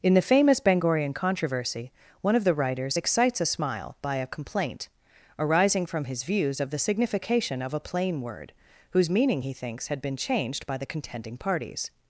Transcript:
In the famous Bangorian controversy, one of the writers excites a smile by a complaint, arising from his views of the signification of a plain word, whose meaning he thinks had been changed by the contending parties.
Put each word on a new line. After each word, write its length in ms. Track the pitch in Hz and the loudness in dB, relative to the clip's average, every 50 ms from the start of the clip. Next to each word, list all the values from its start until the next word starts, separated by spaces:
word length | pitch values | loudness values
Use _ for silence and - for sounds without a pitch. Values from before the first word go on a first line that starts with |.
| - | 6
In 120 | 185 185 | 6 6
the 60 | 185 - | 6 6
famous 360 | - 254 277 294 285 269 - | 6 6 6 8 6 6 6
Bangorian 540 | _ 196 185 180 165 165 165 156 147 143 135 | _ 4 4 4 4 2 2 2 0 -2 -4
controversy, 760 | - 185 185 190 - - 135 131 127 123 - - 117 120 127 _ _ _ - _ _ | -2 -2 -2 0 0 -2 -2 -2 -4 -4 -4 -6 -6 -10 -10 _ _ _ -20 _ _
one 140 | - 196 220 | 0 2 2
of 80 | 240 202 | 4 4
the 120 | 190 160 | 4 2
writers 420 | 147 139 131 131 127 131 135 - | 4 0 0 0 -2 -2 -2 -2
excites 460 | 170 - - - 233 247 254 247 - | -2 -2 0 2 4 2 2 2 0
a 40 | 170 | -2
smile 520 | - - - 160 131 117 101 71 62 127 _ | -2 0 -2 -2 -2 -2 -4 -8 -10 -12 _
by 180 | - 143 139 | -6 -4 -2
a 100 | 135 127 | -2 -4
complaint, 640 | - - - 139 - - 208 170 123 82 - - _ _ _ _ _ _ _ _ _ _ - | -6 -8 -10 -10 -4 -2 -2 -2 -2 -4 -10 -14 _ _ _ _ _ _ _ _ _ _ -4
arising 480 | 151 147 160 170 196 202 202 196 180 | 0 2 4 4 4 4 2 0 -2
from 160 | - - 156 143 | -2 -4 -4 -4
his 180 | 120 135 120 | -4 -6 -8
views 380 | - 170 208 208 160 139 139 - | -4 -2 0 0 0 0 0 -2
of 100 | 143 135 | -4 -4
the 80 | 151 | -2
signification 880 | 139 - - 202 196 240 226 - 190 - - 240 240 - - 135 127 127 | -4 -2 -2 0 0 0 0 0 -4 -2 0 0 0 0 -2 -4 -4 -4
of 100 | 131 143 | -4 -4
a 60 | 151 | -6
plain 420 | - - - 180 185 185 170 143 | -6 -4 -4 -2 0 0 -2 -2
word, 320 | 120 120 107 76 73 - _ _ _ _ _ _ _ _ | -4 -6 -8 -10 -14 -16 _ _ _ _ _ _ _ _
whose 180 | - 185 180 156 | 2 2 2 4
meaning 320 | 180 214 269 269 190 139 | 4 2 4 2 2 0
he 140 | 127 135 131 | -2 -6 -6
thinks 340 | - - 120 113 123 - - | -6 -8 -8 -8 -8 -6 -6
had 140 | 147 135 | -6 -4
been 160 | - 143 135 131 | -2 -4 -4 -4
changed 480 | - - 160 196 131 117 139 - - | -2 -2 0 0 0 -2 -6 -6 -6
by 100 | - 135 | -6 -6
the 80 | 131 139 | -6 -6
contending 540 | - - 156 - - - 117 110 113 117 123 | -6 -6 -8 -8 -6 -10 -10 -8 -8 -10 -6
parties. 520 | - 196 185 156 123 - - - - - _ _ _ | -2 -2 -2 -2 -4 -6 -8 -10 -10 -10 _ _ _